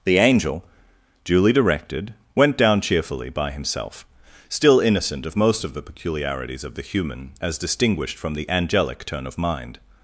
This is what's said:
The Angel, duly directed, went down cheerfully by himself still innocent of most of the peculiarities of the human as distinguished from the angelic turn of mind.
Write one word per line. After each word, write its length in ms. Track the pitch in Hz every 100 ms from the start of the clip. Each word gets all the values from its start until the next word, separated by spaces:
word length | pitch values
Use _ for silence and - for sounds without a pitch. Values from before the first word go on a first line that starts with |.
The 140 | - 90
Angel, 480 | 117 123 76 76 - _ _ _ _ _
duly 300 | - 90 104
directed, 600 | 131 107 76 - 69 104 - _
went 240 | - 277 135
down 240 | 113 104
cheerfully 480 | - 87 76 67 64
by 220 | 71 71
himself 540 | 71 69 - 50 - - _ _ - _
still 320 | - 151 127
innocent 440 | 110 98 - 71
of 120 | 78 101
most 260 | 110 110
of 100 | 80
the 80 | 73
peculiarities 840 | - - 87 76 69 67 62 64
of 100 | 69
the 60 | 60
human 500 | - 98 80 64 67 -
as 200 | 87 80
distinguished 580 | 85 - 120 82 65 -
from 160 | 80
the 160 | 76 -
angelic 560 | 90 85 101 71 - -
turn 220 | 71 65
of 100 | 78
mind. 400 | 85 73 60 52 _ _